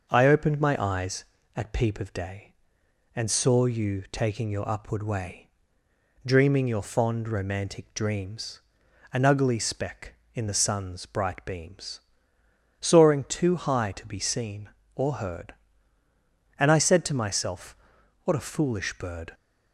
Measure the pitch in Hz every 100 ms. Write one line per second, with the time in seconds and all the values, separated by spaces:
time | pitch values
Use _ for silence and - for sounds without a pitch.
0 | _ 120 135 147 156 147 143 143 101 92
1 | 92 - - _ _ - 101 - 113 101
2 | 98 - 87 98 - _ _ _ _ _
3 | _ - 113 - 139 123 123 113 104 98
4 | 95 - 113 101 110 101 104 104 - 107
5 | 107 98 90 - _ _ _ _ _ _
6 | _ _ 127 131 143 139 127 110 - -
7 | 113 113 110 107 98 101 101 - - -
8 | 107 104 95 107 - - _ _ _ _
9 | - 131 135 139 135 113 - - 90 -
10 | - _ _ - 107 98 - 101 92 90
11 | - 113 95 87 - 90 82 95 - -
12 | _ _ _ _ _ _ _ _ - 175
13 | 156 143 - - 175 175 - 127 107 95
14 | 104 98 - - 110 101 104 _ _ -
15 | 135 131 98 87 - - _ _ _ _
16 | _ _ _ _ _ - 143 156 - 180
17 | - 139 107 - 104 90 - - _ _
18 | _ _ - 151 - - 143 107 - -
19 | 90 85 82 - _ _ _